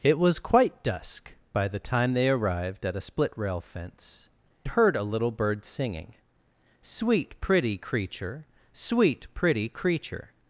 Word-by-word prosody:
It 150 +2 +6
was 175 -1 +4
quite 245 +2 +4
dusk - - -4 0.2
by 100 0 +1
the 100 +1 -5
time 125 +3 +1
they 125 +1 +4
arrived 95 -7 0
at 90 - -3
a 100 - -4
split 150 +9 -1
rail 95 -5 -3
fence, 85 +1 -11 0.4
heard 215 +6 +5
a - - 0
little 110 +3 -1
bird 105 -2 -2
singing, 110 - -5 0.7
"Sweet 225 - 0
pretty 120 - +2
creature! 100 - -5 0.3
Sweet 235 -2 +3
pretty 125 - +1
creature!" 175 -5 -3
120 Hz, 145 wpm, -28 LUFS, 100-160 Hz, 0.7 s, It